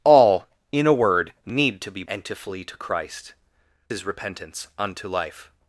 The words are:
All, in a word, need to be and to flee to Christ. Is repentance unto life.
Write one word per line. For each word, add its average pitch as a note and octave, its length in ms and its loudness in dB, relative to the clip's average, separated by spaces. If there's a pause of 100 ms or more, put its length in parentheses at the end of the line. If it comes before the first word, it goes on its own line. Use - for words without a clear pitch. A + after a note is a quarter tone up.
All, A#2+ 440 8 (240)
in D3 160 0
a D#3 60 4
word, F#2+ 380 0 (140)
need A#2+ 360 -2
to G#2 100 -12
be F#2+ 180 -12
and G2 160 -10
to G#2 100 -10
flee F#2 300 -12
to - 120 -18
Christ. - 580 -8 (560)
Is F#2+ 140 -8
repentance F#2 720 -10
unto G2+ 300 -8
life. F2+ 440 -6 (180)